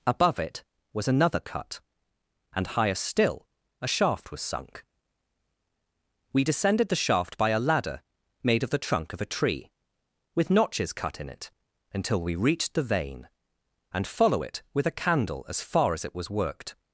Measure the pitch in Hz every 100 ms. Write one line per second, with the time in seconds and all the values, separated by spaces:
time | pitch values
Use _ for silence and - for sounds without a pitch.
0 | - 123 180 - 80 - _ _ _ 107
1 | 120 131 160 82 - - - - _ _
2 | _ _ _ _ _ 95 92 - 110 95
3 | - - 190 69 _ _ _ _ 131 -
4 | 185 101 - - - - - - _ _
5 | _ _ _ _ _ _ _ _ _ _
6 | _ _ _ 135 135 147 202 214 214 170
7 | - 92 90 - 110 110 131 156 92 67
8 | _ _ _ _ 127 113 123 143 - 87
9 | 78 98 104 - 139 71 - _ _ _
10 | _ _ _ - 165 190 220 - 85 -
11 | 78 - 69 - - _ _ _ _ 98
12 | - 98 85 85 120 165 - - 127 98
13 | 69 65 - _ _ _ _ _ _ 95
14 | 98 - 220 104 64 - _ 139 151 -
15 | 180 165 107 69 - - - 170 123 80
16 | - 90 85 104 82 - - - _